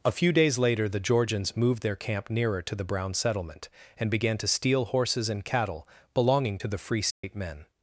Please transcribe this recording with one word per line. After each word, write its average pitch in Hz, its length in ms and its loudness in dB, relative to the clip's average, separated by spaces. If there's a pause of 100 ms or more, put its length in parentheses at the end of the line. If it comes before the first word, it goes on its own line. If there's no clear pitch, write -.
A 123 80 2
few 175 200 2
days 156 260 4
later 117 320 2
the 101 100 -2
Georgians 113 560 0
moved 117 280 2
their 104 120 0
camp 101 340 -4
nearer 110 340 0
to - 100 -6
the 101 100 -4
Brown 95 300 -2
settlement, 92 560 -4 (300)
and 113 100 0
began 110 300 2
to 107 80 -4
steal 131 380 2
horses 120 440 0
and 101 160 -4
cattle 98 420 -2 (280)
belonging 123 420 2
to 110 120 -6
the 98 100 -4
free 110 240 -2
state - 320 -6
men. 80 300 -8 (180)